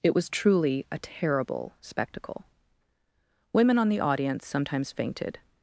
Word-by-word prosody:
It 165 - +5
was 175 -2 +1
truly 155 -10 +3
a - - -5
terrible 140 -6 -3
spectacle. - - -7 1.1
Women 240 +1 +6
on 225 -2 +4
the 210 - +2
audience 140 -1 0
sometimes 140 -1 -2
fainted. - - -5
150 Hz, 130 wpm, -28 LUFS, 140-205 Hz, 1.1 s, Women